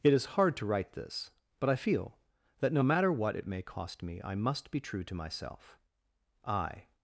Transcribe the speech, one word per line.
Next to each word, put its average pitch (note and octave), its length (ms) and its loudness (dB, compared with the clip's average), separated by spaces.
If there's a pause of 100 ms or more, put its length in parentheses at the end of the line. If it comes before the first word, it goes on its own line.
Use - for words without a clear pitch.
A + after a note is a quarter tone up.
It D3 100 10
is C3 200 2
hard F#3 240 4
to G#2+ 80 -6
write G2+ 280 -2
this, - 360 -10 (300)
but C3 100 2
I C3+ 60 4
feel B2+ 440 0 (420)
that C3 120 2
no D3 100 4
matter E3+ 300 4
what G#2+ 240 0
it - 120 -6
may F#2 140 -4
cost - 400 -8
me F2 220 -8
I F#2+ 100 -4
must A#2 380 -2
be D3 80 -4
true G2 240 -6
to F#2 120 -8
myself. - 600 -10 (680)
I G2+ 440 -4 (140)